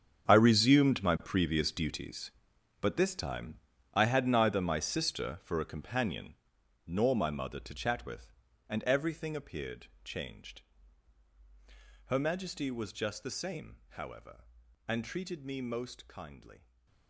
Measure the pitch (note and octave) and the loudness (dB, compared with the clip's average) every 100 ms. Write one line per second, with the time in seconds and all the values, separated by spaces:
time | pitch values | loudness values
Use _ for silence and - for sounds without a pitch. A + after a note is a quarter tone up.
0 | _ _ - G#2+ A#2 G#2+ A#2 C#3+ C#3 A#2+ | _ _ 8 10 10 8 8 8 6 4
1 | F#2+ E2 - F#2+ D#2+ D#2 D2 - D2+ - | 2 0 2 2 2 2 0 -2 -4 -4
2 | - - - _ _ _ _ _ G2+ - | -12 -12 -14 _ _ _ _ _ -2 0
3 | F#3+ - C#2 B1 A#1 - _ _ _ - | -2 -2 -6 -6 -10 -14 _ _ _ 2
4 | A2+ C3 B2+ A#2+ A2 G2 F2+ D#2 - D#3+ | 4 4 4 4 4 2 0 -2 -2 -4
5 | D#3+ - A#1+ E2 - E2 D2+ D#2 - B2 | -4 -4 -6 -8 -4 -4 -4 -8 -6 -2
6 | A2+ A#1 G1+ - _ _ _ _ - F2+ | -2 -4 -10 -20 _ _ _ _ -6 2
7 | B2 A#2+ D#2+ C#2+ C2 C2+ - D2+ A#2+ - | 2 4 0 -2 -6 -8 -12 -4 -4 -4
8 | - A1+ - _ _ _ _ G#2+ - C#3 | -8 -12 -16 _ _ _ _ -4 0 0
9 | D#3+ D#3 D#3 D3+ - D#2+ C2 A#1+ - - | 0 -6 -8 -8 -8 -8 -8 -10 -16 -18
10 | - - C2 G#1 - - _ _ - _ | -12 -10 -10 -12 -20 -20 _ _ -20 _
11 | _ _ _ _ - - - - - - | _ _ _ _ -20 -20 -20 -20 -20 -20
12 | - C3 D3 F#3 F#3 - C#3 A#2+ G#2 - | -4 -2 0 -4 -8 -6 -4 -4 -6 -4
13 | G#2+ - C3 - F3+ F3+ A1 A1 - - | -4 -4 -8 -6 -8 -8 -12 -20 -18 -10
14 | C#2 A1+ - - - - _ _ - A#2 | -10 -10 -18 -20 -20 -20 _ _ -6 -4
15 | A2+ F3+ F3+ E3 C3+ C3+ B2 A#2 B2 - | -4 -8 -8 -10 -8 -6 -4 -4 -6 -12
16 | - - D#2 C2+ A1 G#1 _ _ _ _ | -18 -16 -14 -16 -20 -20 _ _ _ _